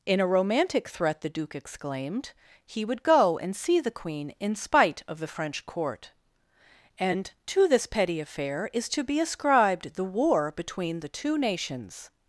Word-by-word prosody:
In 190 -1 +3
a 190 - +3
romantic 220 - +2
threat, 155 -2 -2
the 160 - -4
duke 155 0 -7
exclaimed, 145 - -7 0.3
he 220 - -6
would 240 +2 -4
go 295 - +7
and 185 +3 -6
see 345 - +3
the 235 -8 -3
queen 150 -10 -8
in 205 +2 -2
spite 215 - +4
of 160 -1 -9
the 160 - -6
French 155 -2 -6
court; 155 -5 -6 0.9
and 185 +1 -1 0.2
to 390 0 +5
this 250 -8 +4
petty 180 -6 0
affair 145 -2 -5
is 235 0 -2
to 295 - 0
be 290 +4 -1
ascribed 260 - +3
the 185 - -3
war 190 - +2
between 170 0 -6
the 145 - -10
two 300 +1 -2
nations! 165 - -4
185 Hz, 170 wpm, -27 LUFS, 155-245 Hz, 0.9 s, go